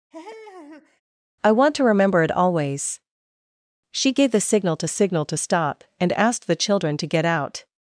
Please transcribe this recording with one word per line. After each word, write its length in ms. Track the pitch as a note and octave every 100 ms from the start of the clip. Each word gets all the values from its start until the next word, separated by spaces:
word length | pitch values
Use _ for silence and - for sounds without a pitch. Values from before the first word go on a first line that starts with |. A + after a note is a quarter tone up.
| _ D#4 F4+ A4 G#4+ F#4 C#4+ D#4 _ _ _ _ _ _
I 80 | G#3+
want 240 | A3 C#4 D4
to 80 |
remember 400 | B3+ G3+ G3 F#3
it 80 | D#3+
always." 680 | - F3+ E3+ C#3+ C#3 - - _ _ _ _ _ _ _ _ _
She 200 | - C4+
gave 200 | C4 C#4
the 80 | G#3+
signal 360 | - G#3+ F#3+ D#3
to 100 | D#3+
signal 380 | - G3+ F3 D3+
to 100 | E3+
stop, 480 | - F3+ D3+ - _ _
and 120 | F3+
asked 340 | - A3 A#3 -
the 100 | E3
children 420 | - G3+ E3 D3
to 80 | D3+
get 200 | E3 E3+
out. 380 | E3 C#3 - _ _